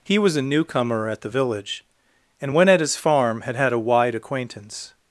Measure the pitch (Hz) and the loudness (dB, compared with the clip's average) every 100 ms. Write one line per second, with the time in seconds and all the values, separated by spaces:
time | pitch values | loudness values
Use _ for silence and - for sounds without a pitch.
0 | - 202 202 151 135 147 160 135 120 113 | 0 2 2 0 0 -2 0 -2 -2 -2
1 | 110 107 110 127 131 104 104 - _ _ | -4 -6 -4 -2 -2 -4 -8 -14 _ _
2 | _ _ _ _ 139 147 185 180 151 - | _ _ _ _ -2 4 6 4 2 0
3 | 160 147 120 113 117 120 135 120 113 120 | 2 4 2 -2 -6 -2 0 0 2 2
4 | 120 113 - 135 120 110 104 - - _ | 2 -2 -6 -8 -8 -14 -18 -16 -18 _
5 | _ | _